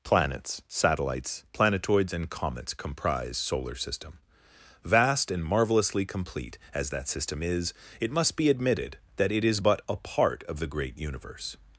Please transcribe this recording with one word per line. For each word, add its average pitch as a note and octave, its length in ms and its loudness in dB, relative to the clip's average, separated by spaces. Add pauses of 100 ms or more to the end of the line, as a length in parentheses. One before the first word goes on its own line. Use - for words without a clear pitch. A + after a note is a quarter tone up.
Planets, - 640 0
satellites, C#2+ 840 0
planetoids G2+ 580 2
and E2+ 180 -4
comets B1+ 440 -6
comprise C2 640 -4
Solar B1+ 400 -4
System. - 420 -10 (680)
Vast A#2+ 460 4
and F2 140 -2
marvelously G#2 640 4
complete F2 520 -6 (160)
as C#2 160 -2
that C#2 180 -4
system D2 340 -4
is, F2 320 -2 (260)
it A#2 100 -2
must D#3 260 0
be D3+ 140 4
admitted B2 480 0 (200)
that F#2+ 140 2
it G#2+ 120 0
is A2 160 4
but G2+ 300 2
a G2+ 80 -2
part - 480 0
of E2 160 -6
the D#2+ 80 -2
great C#2+ 300 -6
universe. - 600 -8 (220)